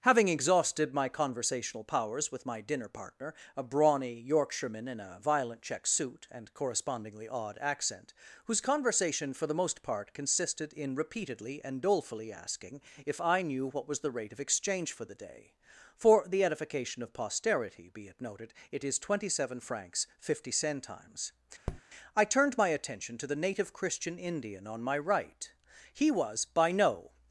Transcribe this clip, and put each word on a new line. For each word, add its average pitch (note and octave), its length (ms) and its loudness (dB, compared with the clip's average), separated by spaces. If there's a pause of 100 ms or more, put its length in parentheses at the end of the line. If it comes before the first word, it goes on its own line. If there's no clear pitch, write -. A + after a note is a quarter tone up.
Having A#3 280 8
exhausted D#3 640 2
my C3+ 140 2
conversational B2 720 -2
powers B2 480 -2
with C3 160 -8
my A2+ 160 -6
dinner A#2+ 260 -4
partner B2 480 -12 (220)
a C#3 60 -6
brawny C3+ 500 4
Yorkshireman A#2+ 760 0
in A#2+ 140 -8
a F#2 200 -12
violent C3+ 400 0
check - 240 -8
suit - 460 -2
and A#2 220 -14
correspondingly A2+ 720 -4
odd A2 320 -6
accent, C#3 540 -4 (320)
whose A3+ 160 0
conversation G3 720 2
for D#3 120 -2
the D3+ 80 -2
most E3+ 300 0
part G#2 300 -4
consisted D3+ 580 -2
in C#3 240 -4
repeatedly C#3 720 -4
and C3+ 160 -6
dolefully A#2+ 500 0
asking - 480 -10 (260)
if C#3+ 140 -4
I E3+ 220 4
knew C3+ 260 -2
what C3 220 -6
was C#3+ 100 -2
the D3 120 -2
rate A2 200 -6
of G#2 80 -12
exchange - 540 -2
for - 100 -10
the G2+ 160 -12
day C#2 340 -16 (440)
(for A3 320 8
the F#3+ 160 4
edification D3 580 -2
of A2 80 -10
posterity, A2 800 -2
be G2+ 180 -14
it F#2 140 -18
noted, A2 320 -12 (180)
it C#3 140 -6
is C#3 140 0
twenty G3+ 320 0
seven B2+ 280 -2
francs G2+ 480 -4 (100)
fifty - 340 -2
centimes) - 800 -4 (840)
I G#3+ 100 6
turned C4+ 320 4
my G3+ 140 4
attention A#2+ 480 -4
to C3+ 100 -6
the C#3+ 80 0
native F#3+ 380 0
Christian F3 440 -4
Indian B2 480 -6
on A2 160 -8
my C3 160 0
right. D3 540 0 (420)
He D4+ 160 4
was B2+ 360 2
by E3 260 4
no E3+ 400 2 (200)